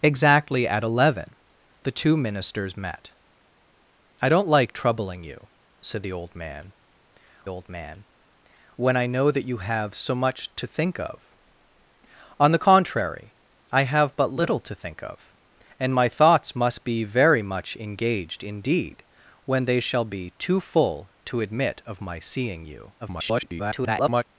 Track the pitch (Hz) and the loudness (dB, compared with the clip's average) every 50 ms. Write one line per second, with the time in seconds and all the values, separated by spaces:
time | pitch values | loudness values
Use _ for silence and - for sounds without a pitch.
0 | - 151 147 - 151 147 143 151 - - 139 127 120 - 104 107 113 113 113 120 | 4 2 4 6 6 6 6 6 4 0 -2 0 0 0 0 -2 0 0 2 4
1 | 135 151 127 95 - - - _ _ _ _ _ _ _ _ _ _ 135 - - | 4 4 4 0 -8 -12 -16 _ _ _ _ _ _ _ _ _ _ -6 -6 0
2 | - 151 160 156 131 110 101 98 92 - - 107 98 95 92 101 98 87 - - | 2 2 2 2 0 -2 -4 -2 -4 -4 -2 -4 -6 -6 -8 -8 -10 -10 -10 -12
3 | - - _ _ _ _ _ _ _ _ _ _ _ _ _ _ _ _ _ _ | -18 -20 _ _ _ _ _ _ _ _ _ _ _ _ _ _ _ _ _ _
4 | _ _ _ _ 131 135 156 180 208 175 151 143 127 - _ - - 123 117 113 | _ _ _ _ 0 2 2 2 4 4 4 4 4 2 _ -2 0 0 0 0
5 | 104 95 90 90 82 76 67 - - _ _ _ _ _ _ _ - - - 107 | -4 -8 -8 -10 -12 -14 -14 -16 -20 _ _ _ _ _ _ _ -12 -8 -8 -6
6 | 95 95 92 87 87 87 _ 87 82 78 71 71 85 95 _ _ _ _ _ _ | -6 -6 -6 -6 -8 -10 _ -10 -10 -10 -10 -12 -16 -18 _ _ _ _ _ _
7 | _ _ _ _ _ _ _ _ _ 98 92 90 87 - 90 85 78 76 78 92 | _ _ _ _ _ _ _ _ _ -10 -10 -10 -12 -12 -12 -12 -12 -12 -14 -18
8 | 104 _ _ _ _ _ _ _ _ _ _ _ _ _ _ - 123 127 127 127 | -20 _ _ _ _ _ _ _ _ _ _ _ _ _ _ 0 2 2 4 2
9 | 123 123 123 127 139 147 139 139 110 127 123 110 90 110 113 110 110 104 - - | 0 0 0 2 2 2 2 2 -2 -2 -6 -6 -4 -4 -2 -2 -2 -4 -6 -6
10 | - - 131 127 131 131 127 - - - _ - - - - - 156 185 - - | -4 -2 -2 0 0 0 -2 -4 -12 -10 _ -10 -10 -6 -4 -2 -2 -2 -2 -4
11 | 80 71 - - _ _ _ _ _ _ _ _ _ _ _ _ _ _ _ _ | -8 -8 -10 -14 _ _ _ _ _ _ _ _ _ _ _ _ _ _ _ _
12 | _ _ - - - - - - 143 151 165 165 - 196 190 190 180 - - 117 | _ _ -20 -20 -20 -20 0 4 4 4 4 4 6 6 6 6 6 2 -2 -2
13 | 95 82 - - - 107 _ _ _ _ _ _ _ _ - 135 139 127 147 151 | -2 -2 -6 -10 -16 -20 _ _ _ _ _ _ _ _ 0 0 0 2 2 2
14 | 151 139 _ - 139 101 127 147 165 - 196 123 _ - 104 - - 85 80 - | 2 2 _ 0 0 0 2 -2 0 0 0 -4 _ -8 -12 -10 -10 -12 -12 -10
15 | - - - _ - _ _ _ _ _ _ _ _ _ - _ 131 131 131 127 | -12 -12 -12 _ -20 _ _ _ _ _ _ _ _ _ -8 _ -2 0 2 2
16 | 123 120 - - 151 165 170 151 - - - 123 120 123 - - _ 123 117 113 | 2 2 4 6 6 6 6 4 2 -4 -2 0 0 0 0 -2 _ -2 -2 -2
17 | 110 104 104 123 139 165 151 117 101 98 95 92 87 - - - 107 107 104 87 | -2 0 4 4 6 6 6 4 2 -2 -6 -6 -6 -8 -12 -10 -10 -10 -6 -2
18 | 113 117 117 101 85 78 - - - 104 104 104 98 127 165 175 107 73 - - | -2 -2 0 -2 -4 -8 -10 -10 -10 -10 -10 -6 -2 0 0 0 0 -4 -10 -18
19 | _ _ _ _ _ - _ _ _ - 131 131 127 123 123 123 117 - - 123 | _ _ _ _ _ -20 _ _ _ -2 0 0 2 2 2 0 0 0 -2 -2
20 | 117 110 104 95 90 87 _ _ - - 180 190 - - - 160 139 98 78 71 | -2 -2 -6 -8 -8 -10 _ _ -2 0 0 0 -2 2 2 4 4 4 0 -6
21 | 95 - _ _ _ - - 117 110 98 107 120 139 92 - - _ 117 104 - | -10 -16 _ _ _ -6 -4 -4 -4 -4 -2 -2 -2 -2 -4 -6 _ -14 -12 -10
22 | 101 90 85 82 - - - 135 127 113 90 80 80 78 73 55 52 - _ _ | -8 -10 -8 -8 -6 -6 -4 -4 -4 -4 -6 -10 -12 -14 -16 -16 -18 -20 _ _
23 | 117 95 87 90 - - 110 123 - - 87 82 101 104 107 - 127 120 113 - | -12 -10 -8 -6 -2 0 -2 -2 -2 -4 -8 -6 -4 -4 -4 -4 -2 -2 0 0
24 | 143 123 120 120 120 _ _ | 0 0 0 0 -2 _ _